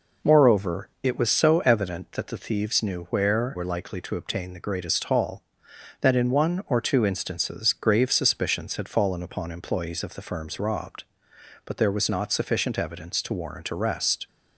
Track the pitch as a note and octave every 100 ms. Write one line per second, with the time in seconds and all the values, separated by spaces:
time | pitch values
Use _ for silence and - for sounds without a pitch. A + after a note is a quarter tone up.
0 | _ _ - D3+ C3 G#2 G2+ F2+ - _
1 | C3 A#2+ A#2 - D#3 D#3+ C3 A2+ F#2 F2+
2 | - - - A2 - G#2 G#2+ - G#2 F2+
3 | E2+ G#2+ G2+ A2 B2 F2 F2+ F2 - F#2
4 | - F2+ - G2 F2+ F2+ G#2 F#2 E2+ -
5 | - C3 F2 - _ _ - - - -
6 | C3+ B2 B2 C3+ D#3+ F3 - A#2+ - C3+
7 | G#2 F#2 - E2+ - F2+ A2 - A#2 G#2+
8 | B2+ - B2 - F2+ - E2+ - G2 -
9 | G2+ F2 F2 - E2+ E2+ - G2 E2+ E2
10 | F#2 - - E2+ D#2+ - G#2 G#2 - -
11 | - _ _ - - - - - G#2 G2+
12 | - F#2+ G#2 - - A2+ B2+ A2+ E2 E2+
13 | E2+ - - G2 D#2+ D#2+ E2+ E2+ A2 -
14 | - - - _ _